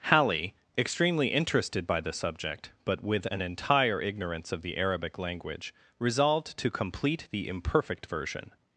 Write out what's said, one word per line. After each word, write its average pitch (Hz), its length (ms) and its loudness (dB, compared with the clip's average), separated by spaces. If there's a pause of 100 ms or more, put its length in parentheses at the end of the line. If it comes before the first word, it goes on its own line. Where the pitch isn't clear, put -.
Halley, 95 500 4 (220)
extremely 156 500 2
interested 117 580 0
by 85 160 2
the 80 100 -4
subject, 78 600 -6 (140)
but 98 180 0
with 101 260 0
an 98 120 -4
entire 101 600 2
ignorance 90 520 -4
of 82 80 -4
the 85 160 -6
Arabic 90 420 -2
language, 87 560 -8 (240)
resolved 143 580 2
to 120 120 0
complete 139 640 -2
the 104 160 -4
imperfect - 580 0
version! - 460 -6 (240)